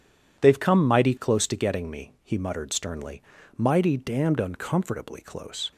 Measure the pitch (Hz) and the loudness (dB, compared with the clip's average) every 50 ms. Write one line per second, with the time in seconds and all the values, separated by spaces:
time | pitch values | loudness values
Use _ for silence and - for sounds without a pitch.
0 | _ _ _ _ _ _ _ _ - 139 135 - - 180 185 190 160 123 117 123 | _ _ _ _ _ _ _ _ 6 6 6 6 2 4 4 6 6 6 4 4
1 | 127 131 123 - - - 113 104 - - 113 101 117 101 95 92 87 80 76 71 | 4 4 0 0 0 0 0 0 0 -2 -2 -2 -2 -2 -2 -2 -6 -8 -10 -12
2 | 67 - _ _ _ - 113 101 92 92 85 82 76 69 - - - 87 82 76 | -14 -16 _ _ _ -4 -4 -4 -2 -4 -6 -6 -6 -6 -8 -6 -6 -6 -8 -8
3 | 71 71 71 71 _ - - - - - _ - 113 127 147 180 185 180 143 127 | -10 -10 -12 -14 _ -20 -20 -20 -20 -18 _ -2 0 2 2 2 2 2 0 -2
4 | - - 117 127 151 160 156 123 98 92 90 _ - - 156 180 185 - 87 78 | -4 -4 -2 -2 0 0 0 0 -2 -4 -6 _ -6 -2 -2 -2 -2 -2 -8 -8
5 | - - - - _ - - - - - - - - - _ | -8 -14 -16 -18 _ -14 -14 -12 -12 -12 -12 -10 -12 -10 _